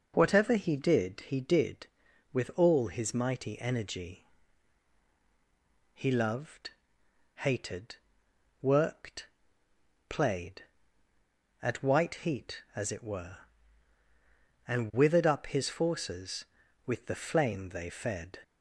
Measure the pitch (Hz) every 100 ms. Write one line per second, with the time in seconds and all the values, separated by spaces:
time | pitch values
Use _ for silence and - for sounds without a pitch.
0 | _ - 165 202 220 226 180 143 175 143
1 | 92 - - 135 127 175 101 95 - _
2 | _ _ _ 127 120 - 175 151 113 -
3 | 110 120 123 127 - 104 120 123 98 92
4 | 90 95 _ _ _ _ _ _ _ _
5 | _ _ _ _ _ _ _ _ _ -
6 | 135 123 110 120 156 - - _ _ _
7 | _ _ _ - 143 127 - 90 110 -
8 | _ _ _ _ _ _ 131 143 160 -
9 | - - - _ _ _ _ _ _ _
10 | _ - 139 92 85 - - _ _ _
11 | _ _ _ _ _ _ 123 - 135 139
12 | - - 175 123 - - - - 101 107
13 | 110 98 87 92 - _ _ _ _ _
14 | _ _ _ _ _ _ - 120 110 113
15 | 151 170 160 143 - 139 123 - 170 165
16 | - 90 95 - - _ _ _ - 120
17 | - 113 - 165 135 98 95 87 87 -
18 | 123 92 85 - - _